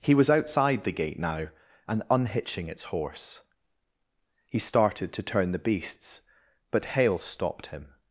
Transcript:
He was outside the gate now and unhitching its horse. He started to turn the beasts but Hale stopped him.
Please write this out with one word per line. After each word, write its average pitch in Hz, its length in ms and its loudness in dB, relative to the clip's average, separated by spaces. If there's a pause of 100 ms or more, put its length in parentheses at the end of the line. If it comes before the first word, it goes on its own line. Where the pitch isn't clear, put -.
He 143 120 4
was 139 160 8
outside 143 540 2
the 98 80 0
gate 78 280 -4
now 80 280 -4 (400)
and 110 220 -2
unhitching 113 600 -2
its - 180 -8
horse. - 560 -6 (1040)
He - 140 -4
started 107 540 2
to 101 100 -4
turn 92 280 0
the 90 80 -2
beasts - 640 -2 (500)
but 110 140 0
Hale 117 320 2
stopped - 500 -6
him. 73 260 -14 (180)